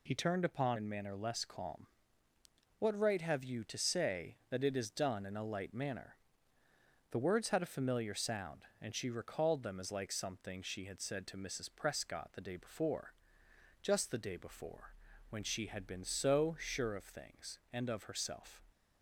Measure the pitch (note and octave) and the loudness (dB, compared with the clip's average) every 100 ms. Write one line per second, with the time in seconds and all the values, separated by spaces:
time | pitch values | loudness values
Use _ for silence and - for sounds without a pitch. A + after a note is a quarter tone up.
0 | - C3 E3+ F#3 E3+ - B2+ A#2 G#2 G#2 | -2 0 2 4 2 4 2 4 0 -2
1 | G2+ G2 A2 - - - F2+ - A2 _ | -4 -2 -2 -2 -6 -6 -6 -6 -14 _
2 | _ _ _ _ - _ _ _ A3 G#3 | _ _ _ _ -20 _ _ _ 2 6
3 | G#3+ G3 E3 D3 B2+ A#2+ G#2+ A#2 - F3+ | 4 4 2 2 2 -2 -2 0 2 4
4 | C#3+ F2+ E2 - _ B2+ C#3 C3+ A2 - | 4 2 -4 -12 _ 2 4 4 -2 2
5 | D3 G#2 G2 G#2 A2 G#2 F#2 A#2 C#3+ G#2+ | 2 2 -2 -2 -2 -2 -2 -2 -2 -2
6 | - - _ _ _ _ _ _ _ _ | -8 -20 _ _ _ _ _ _ _ _
7 | _ A#2 D3 A3 A3 G3 F3 - B2+ B2 | _ 2 4 4 4 2 2 0 2 2
8 | A2 G2 - G#2+ F2 C#2 - - A2+ - | 0 -2 0 -2 -2 -10 -18 -10 -6 -2
9 | C3 A#2 - - D#3+ D#3 A2 F#2 F#2 G2+ | -2 -4 -4 2 4 4 0 -4 -2 -2
10 | G2 - G2 F#2 - F#2 F#2 - F#2+ F#2 | -2 -2 -4 -6 -6 -6 -4 -6 -6 -8
11 | - G2+ F#2 F#2+ F#2+ - - - D3+ - | -4 -4 -4 -8 -6 -6 -8 -2 0 0
12 | - E2+ - - F#2 F2+ - - D#3 A2+ | -2 -4 -6 -10 -8 -8 -10 0 0 0
13 | - - - - - - - - - G3+ | -4 -18 -20 -20 -20 -20 -20 -6 2 2
14 | - A#2+ G#2 F2 - - E2 - - - | 2 -2 -2 -6 -8 -10 -10 -10 -16 -18
15 | - - - G#2+ G2 - G2+ G#2+ F#2+ F#2 | -20 -20 -8 -4 -2 -2 -2 -4 -6 -6
16 | F#2 - C#3 C#3+ D#3+ D#3+ - - A#2 G2 | -4 2 6 6 6 2 -4 0 0 -2
17 | - - B1 - - - _ A#2+ B2 A2 | -8 -12 -14 -12 -12 -12 _ -2 -2 -2
18 | - - - - - - - _ _ _ | -4 -4 -4 -4 -10 -20 -20 _ _ _